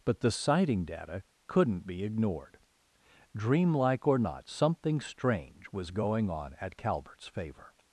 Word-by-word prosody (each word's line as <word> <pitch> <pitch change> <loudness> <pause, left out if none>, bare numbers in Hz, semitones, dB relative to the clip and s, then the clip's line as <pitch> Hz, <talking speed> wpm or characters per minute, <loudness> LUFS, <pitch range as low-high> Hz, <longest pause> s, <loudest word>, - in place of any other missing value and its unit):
But 120 - 0
the 120 - +4
sighting 135 - +3
data 95 +4 -9 0.2
couldn't 110 - +2
be 90 +2 -6
ignored. 105 -6 -2 0.8
Dreamlike 130 +2 +3
or 135 -3 +6
not, 115 - -2
something 155 -1 +1
strange 110 - -3
was 90 -3 -6
going 110 0 0
on 75 -4 -7
at - - -8
Calvert's - - -5
Favor. - - -11
110 Hz, 135 wpm, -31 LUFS, 95-140 Hz, 0.8 s, or